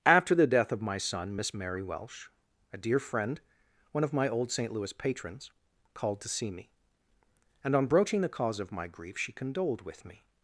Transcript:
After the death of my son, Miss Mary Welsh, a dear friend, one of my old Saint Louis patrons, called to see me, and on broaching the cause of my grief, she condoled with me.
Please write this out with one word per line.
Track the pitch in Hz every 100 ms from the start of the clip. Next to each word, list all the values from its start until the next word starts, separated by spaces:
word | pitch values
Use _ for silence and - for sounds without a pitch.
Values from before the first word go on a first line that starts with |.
After | - 175 -
the | 170 147
death | 123 110
of | 110
my | 107 98
son, | - 95 95 101
Miss | 104
Mary | 104 92 92
Welsh, | 95 80 110 - - _ _ _ _
a | 101
dear | 113 135
friend, | - 120 104 151 _ _ _ _ _
one | 147
of | 147
my | 143 135
old | 117 123
Saint | - 117
Louis | 110 98
patrons, | - 135 127 85 113 - _ _ _ _
called | - 110 101
to | -
see | - 110
me, | 90 - _ _ _ _ _ _ _ _ _
and | 139 139
on | 131
broaching | 165 202 208
the | 180
cause | - 117 101
of | 95
my | 95 87
grief, | - 85 -
she | -
condoled | - 131 143 180 110
with | 87 - -
me. | 90 _ _